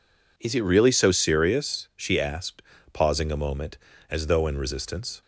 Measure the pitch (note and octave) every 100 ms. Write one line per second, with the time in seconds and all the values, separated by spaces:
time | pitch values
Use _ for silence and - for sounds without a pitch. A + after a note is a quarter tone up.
0 | _ _ _ _ A#2 A#2+ F#2+ F#2 B2+ -
1 | G2 F2 - D#2 E2+ B2+ - - - -
2 | - E2+ C#2+ E2 - - _ - - -
3 | D#2 D2 D#2 D2 D2 C#2 D#2+ - _ -
4 | _ D#2 D#2 E2 D#2+ C#2+ C2 C2 - -
5 | - -